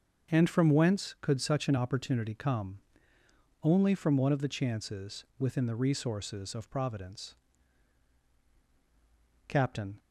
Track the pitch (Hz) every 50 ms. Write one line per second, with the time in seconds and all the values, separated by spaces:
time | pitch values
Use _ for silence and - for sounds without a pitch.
0 | _ _ _ _ _ _ 160 160 175 170 - 180 170 156 139 151 160 175 202 196
1 | - - - _ - - 143 127 - - 151 143 - - 139 127 123 - - 127
2 | - - 135 117 110 110 107 _ - 143 127 110 101 95 98 101 _ _ _ _
3 | _ _ _ _ _ _ _ _ _ _ _ _ - 151 170 190 196 196 196 -
4 | - 165 143 135 131 143 147 139 143 139 - - 139 123 113 107 - - 107 98
5 | 98 101 - - - _ _ _ 131 127 - 139 127 117 113 113 131 135 143 -
6 | - 123 110 104 - - - 101 98 95 - 113 107 _ - 139 131 127 110 98
7 | 92 90 101 - - - - _ _ _ _ _ _ _ _ _ _ _ _ _
8 | _ _ _ _ _ _ _ _ _ _ _ _ _ _ _ _ _ _ _ _
9 | _ _ _ _ _ _ _ _ _ - - 147 131 - - 117 104 98 104 -
10 | _ _